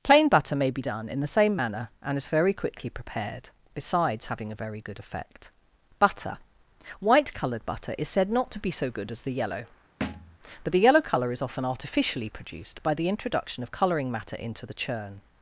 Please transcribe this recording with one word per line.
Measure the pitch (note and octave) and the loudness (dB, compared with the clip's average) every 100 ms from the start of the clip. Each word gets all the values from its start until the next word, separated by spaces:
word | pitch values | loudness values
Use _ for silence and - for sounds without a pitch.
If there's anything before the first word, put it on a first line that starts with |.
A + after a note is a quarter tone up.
Plain | - D4 D#4 | 10 8 10
butter | E3 - | 4 4
may | C#3 C3+ | 0 0
be | C3 | 0
done | B2+ A2 A2 | -4 -4 -4
in | B2+ | -2
the | C#3+ | 0
same | A3 G#3+ | 4 4
manner, | F#3+ A#2+ G#2 A#2 _ | 2 -2 -4 -8 _
and | C#3 C#3 | -4 -4
is | - | 0
very | D#3 F#3 | 2 2
quickly | G#3 - - A#2+ | 2 -4 -4 -8
prepared, | - - A2+ G#2 A#2 - _ _ | -8 -8 -6 -6 -8 -14 _ _
besides | - - F3+ D#3+ G#2+ - | -6 0 2 0 -2 -4
having | A2+ G#2+ | -6 -6
a | G#2+ | -8
very | A2 G#2+ | -8 -8
good | G#2+ G2+ | -10 -12
effect. | - F2 - - - _ _ _ _ _ | -10 -10 -10 -14 -16 _ _ _ _ _
BUTTER. | G3 - - - - _ _ _ - - | 2 2 -6 -10 -16 _ _ _ -18 -4
White | G3+ C4+ C4+ | 4 4 4
coloured | - C3+ A#2 | -4 -4 -4
butter | - - - - | -6 -6 -6 -2
is | D3 | 2
said | G3 F#3+ | 2 4
not | A#3 B3+ | 0 0
to | G#3 | -4
be | G3+ | -2
so | - C3 | -2 -4
good | A2 G#2 | -4 -6
as | A#2 | -6
the | - | -4
yellow; | B2+ G#2+ F2 - _ _ _ - - - - - - | -4 -4 -4 -10 _ _ _ -8 -8 -18 -20 -20 -8
but | - | 0
the | F3+ | 6
yellow | A3+ D#4 | 8 6
colour | - C#3 B2 | 4 0 0
is | B2 | -2
often | C3 - | -4 -2
artificially | B2+ B2 - - - C3 A2 | -4 -4 -2 0 0 -2 -6
produced, | - F2 D#2+ - - | -10 -12 -8 -8 -2
by | D#3 | -2
the | D#3 E3+ | 0 0
introduction | G#3 B3 D3+ - - | -2 -2 -2 -4 -8
of | A#2+ | -8
colouring | - F#3 D#3+ C3 | 0 2 2 -2
matter | A2+ - | -4 -6
into | - A#2 A2+ | -8 -8 -8
the | A2+ | -8
churn. | - - A#2 G2+ G2 _ _ | -6 -4 -4 -8 -14 _ _